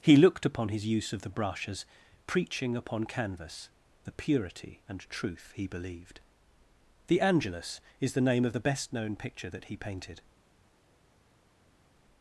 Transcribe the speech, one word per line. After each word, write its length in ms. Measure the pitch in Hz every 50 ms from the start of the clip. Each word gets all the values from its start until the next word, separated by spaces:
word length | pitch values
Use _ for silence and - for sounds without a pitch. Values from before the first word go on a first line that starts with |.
He 160 | - 170 147
looked 280 | 139 165 185 - - -
upon 240 | 143 - - 113 104
his 160 | 107 107 101
use 280 | 110 110 110 - - -
of 80 | 101
the 80 | - 104
brush 400 | 92 120 107 98 90 - - -
as 160 | 98 - - _ - - - - - _ _
preaching 500 | - - 185 175 - - - 135 123 120
upon 300 | 120 120 - 117 110 110
canvas 640 | - - 131 117 101 98 85 82 76 - - - - _ _ _ _ _ _ _
the 80 | -
purity 680 | - - - - 147 131 98 85 - - - - 92 - _ -
and 100 | 98 92
truth 520 | - _ - - - 101 85 - - - -
he 120 | - 98
believed. 540 | 95 - 90 90 92 87 85 87 - - - - _ _ _ _ _ _ _ _ _ _ _ _ _ _ _ _
"The 140 | - 165 185
Angelus" 580 | - 190 180 156 - 101 87 85 - - - - _ - _ _
is 140 | 139 123 -
the 80 | 139
name 220 | 127 131 123 123 123
of 120 | 123 107
the 60 | 123
best 340 | - 143 139 - - - -
known 220 | 117 110 110 107
picture 340 | - - - - - - 92
that 160 | 95 92 -
he 100 | - 107
painted. 460 | - - 110 98 92 - - 85 - _ _ _ _ _ _ _ _ _ _ _ _ _ _ _ _ _ _ _ _ _ _ _ _ _ _ _ _ _ _ _ _ _ _ _ _ _ _ _ _